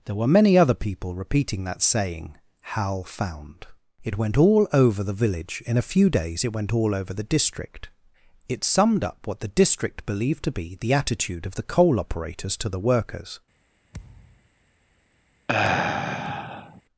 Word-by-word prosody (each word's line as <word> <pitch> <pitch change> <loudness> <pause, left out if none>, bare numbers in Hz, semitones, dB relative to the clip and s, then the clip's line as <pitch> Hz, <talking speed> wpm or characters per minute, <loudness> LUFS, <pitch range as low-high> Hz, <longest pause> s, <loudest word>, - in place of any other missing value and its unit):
There 105 - -7
were 120 - +5
many 205 -3 +7
other 170 -9 +7
people 95 -5 -8
repeating 100 +2 -2
that 90 -1 -8
saying, 80 -5 0 0.2
Hal 95 -4 -5
found; 75 -6 -10 0.4
it 100 - -6
went 110 -1 -2
all 205 +8 +6
over 120 -7 +4
the 100 +2 -6
village, 90 -7 -2
in 120 0 0
a 120 - 0
few 195 +1 +4
days 85 - -2
it 120 -3 -3
went 110 0 -5
all 110 -3 +1
over 95 -1 -6
the 105 +2 -9
district. 155 -2 -1 0.6
It - - -6
summed 200 0 +3
up - - -8
what - - -7
the 110 -3 -9
district 195 -3 +2
believed 115 +9 -3
to 160 - -1
be 90 -8 -9
the 120 +4 0
attitude 115 -10 -1
of 95 - -8
the 110 - -7
coal 170 -7 +4
operators 85 +3 -6
to 110 - -4
the 95 -2 -7
workers! 120 +2 -2
110 Hz, 155 wpm, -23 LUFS, 95-140 Hz, 0.6 s, many